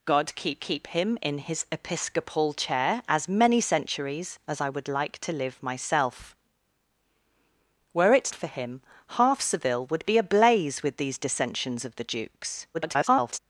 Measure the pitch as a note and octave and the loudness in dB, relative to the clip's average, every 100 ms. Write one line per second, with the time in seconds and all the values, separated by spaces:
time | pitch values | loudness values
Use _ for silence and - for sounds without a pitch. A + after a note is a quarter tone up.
0 | - C#3+ D#3+ - F3 - - D3 - E3 | 4 2 2 -6 -6 -6 -6 -6 -4 -2
1 | G3 A#3 D3 C#3+ C#3 D#3+ - D#3+ - E3 | -2 -2 -2 -4 -4 -6 -6 -8 -6 -6
2 | - E3 - D#3+ D3+ C#3+ - C3+ C3+ A3+ | -2 -4 -2 -2 -2 -2 -2 0 0 0
3 | - D#3 - G3+ A#3 A#3+ - D#3 - - | 0 0 2 4 6 6 2 0 0 -6
4 | C#3 D3 F3+ - - D3+ C#3+ C#3 C3+ C#3 | -4 -6 -8 -12 -8 -4 -2 -4 -2 -2
5 | D3 - - D#3 C3 - C3 B2+ - D#3 | -2 -4 -6 -4 -4 -6 -8 -6 0 2
6 | C3 - - _ _ _ _ _ _ _ | 2 -2 -20 _ _ _ _ _ _ _
7 | _ _ _ _ _ _ _ _ _ E3+ | _ _ _ _ _ _ _ _ _ 2
8 | F#3+ C4+ - - E3 - B2 C3 _ - | 6 6 2 -8 -10 -6 -8 -10 _ -20
9 | _ - B3+ C#4 - F3 C3 B2 C3 E3 | _ 2 2 4 -2 -2 0 -2 -2 -4
10 | - A3 F#3+ G3+ A#3 A3+ D3+ - C#3+ - | 2 2 4 6 6 6 0 -2 -4 -2
11 | C#3 - C#3 - B2 - C3 A#2+ B2 - | -6 -4 -4 -2 -2 -2 -4 -6 -8 -10
12 | A#2 A#2+ A2 _ - - - D#3+ D#3+ - | -6 -6 -6 _ -10 -10 -8 -6 -2 0
13 | - C4 A#2+ - | 4 4 2 -6